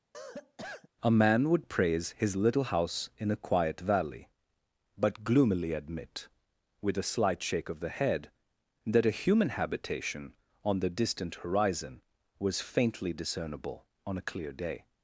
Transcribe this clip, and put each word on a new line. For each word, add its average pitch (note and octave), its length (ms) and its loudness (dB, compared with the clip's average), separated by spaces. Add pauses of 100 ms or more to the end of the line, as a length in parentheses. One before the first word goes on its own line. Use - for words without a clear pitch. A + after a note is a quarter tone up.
(1000)
A A#2+ 100 4
man A2+ 380 6
would E3 200 0
praise E2+ 480 0
his G2+ 180 -2
little A#2+ 280 2
house E2+ 540 -2
in G#2 140 -2
a G#2+ 60 0
quiet E2 420 0
valley, E2+ 480 -2 (720)
but G#2+ 260 0
gloomily G#2 480 4
admit D#2 560 -8 (540)
(with G2 160 0
a F#2+ 120 -2
slight F#2+ 320 2
shake - 280 -2
of E2 100 -6
the E2 80 -4
head) F2+ 420 -2 (560)
that A2+ 200 6
a G#2+ 160 2
human G3+ 260 4
habitation D#2 880 -6 (260)
on G2+ 180 0
the F#2 100 0
distant F2+ 460 -2
horizon F2 680 -2 (360)
was G2 220 0
faintly A2 540 0
discernible D2+ 720 -6 (200)
on F#2+ 120 -4
a - 100 -6
clear D2+ 240 -6
day. C#2+ 320 -6 (200)